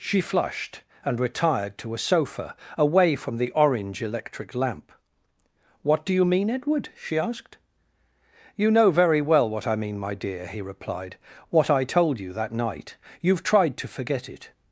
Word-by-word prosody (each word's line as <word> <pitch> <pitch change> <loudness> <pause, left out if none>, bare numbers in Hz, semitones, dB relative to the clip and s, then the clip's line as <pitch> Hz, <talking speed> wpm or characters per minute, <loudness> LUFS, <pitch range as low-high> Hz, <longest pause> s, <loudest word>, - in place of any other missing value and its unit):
She 200 - +1
flushed, 180 - -2 0.2
and 120 - -1
retired 125 -5 0
to 115 -1 -8
a 115 - -5
sofa, - - 0 0.2
away 160 +2 +5
from 115 -3 -6
the 125 +1 -1
orange 120 - +1
electric 115 +3 -7
lamp. 125 -3 -3 0.9
'What 155 +1 +2
do 190 - -1
you 185 0 +4
mean, 185 +4 +2
Edward?' 285 +4 -1
she 155 - -3
asked. 235 +7 -5 1.0
'You 215 +1 +2
know 220 -3 +7
very 165 -3 +4
well 150 -5 +4
what 110 +3 -5
I 110 - +2
mean, 105 -1 -5
my 100 0 -5
dear,' 95 -2 -7
he 105 +3 -8
replied. 95 -1 -9 0.3
'What 160 -2 +4
I 135 -3 +4
told 145 - +2
you 95 -1 -8
that 110 +3 -5
night! 115 -2 -5 0.3
You've 185 0 +2
tried 185 - +4
to - - -6
forget - - -5
it. - - -16
135 Hz, 170 wpm, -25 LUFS, 110-180 Hz, 1.0 s, know